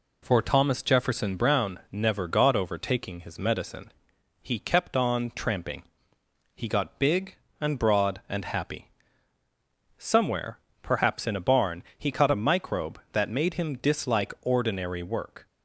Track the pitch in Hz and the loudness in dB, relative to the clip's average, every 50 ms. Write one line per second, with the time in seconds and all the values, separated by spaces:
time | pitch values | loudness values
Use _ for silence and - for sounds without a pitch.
0 | _ _ _ _ - - 127 117 - - - 135 139 143 127 - - - 131 127 | _ _ _ _ 0 4 4 4 4 4 4 4 4 4 0 -2 2 2 2 2
1 | - - 117 - 113 98 95 90 117 131 151 135 110 98 90 - - _ - 104 | 2 0 -4 -2 -4 -4 -2 0 2 2 2 2 0 -2 -6 -10 -14 _ -6 0
2 | 110 113 104 101 90 82 80 104 120 135 123 107 95 87 87 87 - - 127 123 | 0 0 0 0 -4 0 2 4 4 4 4 2 -2 -2 -6 -8 -2 -2 -2 -2
3 | - - 87 87 87 87 - - 95 110 113 95 85 - - - - - _ _ | -2 -8 -12 -12 -12 -14 -10 -4 -2 0 0 0 -4 -8 -10 -14 -16 -18 _ _
4 | _ _ _ _ _ _ _ _ _ - 123 107 _ - - 180 - - - 131 | _ _ _ _ _ _ _ _ _ -6 -6 -6 _ 0 0 0 0 0 0 0
5 | 127 123 120 120 120 120 - - - 120 104 90 85 - 71 71 - _ _ _ | 2 2 0 -2 -2 -4 -8 -4 -2 -2 -2 -2 -4 -8 -10 -10 -12 _ _ _
6 | _ _ _ _ _ _ _ _ _ _ _ - 123 107 113 104 95 - _ _ | _ _ _ _ _ _ _ _ _ _ _ -10 -6 -2 0 0 -2 -2 _ _
7 | 135 143 170 185 190 185 - _ _ _ _ _ 151 147 151 123 120 110 104 101 | 0 2 2 0 -2 -8 -18 _ _ _ _ _ -2 -2 0 2 2 4 4 4
8 | 98 98 95 - _ - 101 101 98 - - 95 85 _ 80 - - _ _ _ | 4 2 -2 -6 _ -6 -6 -6 -4 -4 -4 -4 -4 _ -10 -12 -12 _ _ _
9 | _ _ _ _ _ _ _ _ _ _ _ _ _ _ _ _ _ _ _ _ | _ _ _ _ _ _ _ _ _ _ _ _ _ _ _ _ _ _ _ _
10 | - - - 226 214 139 101 82 80 - 117 _ _ _ _ _ - - 127 - | -4 2 2 2 4 2 -2 -4 -4 -8 -10 _ _ _ _ _ -2 -2 0 2
11 | 117 113 - - - 113 104 95 92 - 131 131 107 90 85 87 - - - _ | 2 0 0 -2 -4 -4 -4 0 2 4 4 4 4 0 -2 -6 -12 -18 -20 _
12 | - 147 - - 147 135 139 104 107 139 170 185 - - - 92 80 78 - - | -6 -4 2 2 4 4 4 2 2 2 0 0 0 -4 -4 -2 -2 -4 -6 -12
13 | _ _ - 107 101 98 107 131 160 180 - - 170 156 139 120 - 143 151 - | _ _ 0 0 0 0 0 -2 -2 -2 -2 -2 -4 -4 -4 0 0 0 0 0
14 | - 131 117 104 101 - - _ - 131 127 123 117 113 98 95 90 90 90 87 | 0 0 0 0 0 -2 -8 _ -2 0 0 2 2 0 -2 -2 -4 -4 -4 -6
15 | 87 92 113 104 80 - _ - - _ _ _ | -4 -4 -4 -6 -6 -8 _ -20 -20 _ _ _